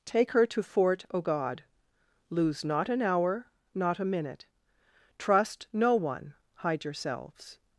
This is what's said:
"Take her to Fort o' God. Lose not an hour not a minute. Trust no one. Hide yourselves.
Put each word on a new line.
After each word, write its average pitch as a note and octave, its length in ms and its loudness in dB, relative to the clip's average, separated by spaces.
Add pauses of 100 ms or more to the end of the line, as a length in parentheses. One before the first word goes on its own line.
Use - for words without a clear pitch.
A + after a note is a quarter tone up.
"Take B3 260 0
her A#3 160 6
to A3+ 160 -4
Fort F#3 480 2
o' F3+ 100 -2
God. C3+ 420 -4 (680)
Lose D#3+ 360 -2
not D3+ 240 0
an B3+ 120 0
hour F#3 500 0 (220)
not F3 260 0
a F#3+ 60 -4
minute. E3+ 420 -4 (720)
Trust - 540 2
no A#3 240 4
one. D3 380 -4 (220)
Hide D#3+ 280 -2
yourselves. - 760 -10 (180)